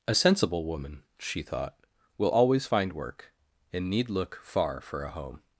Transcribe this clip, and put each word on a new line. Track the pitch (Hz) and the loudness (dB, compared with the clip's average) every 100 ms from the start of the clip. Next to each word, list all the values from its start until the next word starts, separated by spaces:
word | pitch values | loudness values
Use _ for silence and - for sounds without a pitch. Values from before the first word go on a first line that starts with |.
| - | 0
A | |
sensible | 110 180 196 87 85 | 4 6 6 2 0
woman, | 80 78 69 73 _ _ | -2 -4 -8 -12 _ _
she | - 85 | -8 -8
thought, | 73 65 69 _ _ _ _ - | -4 -4 -6 _ _ _ _ -2
will | 98 | 2
always | 117 127 131 | 6 6 4
find | - 107 95 | 2 0 0
work, | 78 62 - - _ _ _ _ | -4 -10 -12 -20 _ _ _ _
and | 90 92 | -6 -2
need | 104 123 | 0 0
look | 95 87 - | -2 -4 -10
far | - 95 78 65 | -4 0 0 -4
for | - 73 | -8 -8
a | 71 | -6
home. | - 67 64 _ | -8 -10 -12 _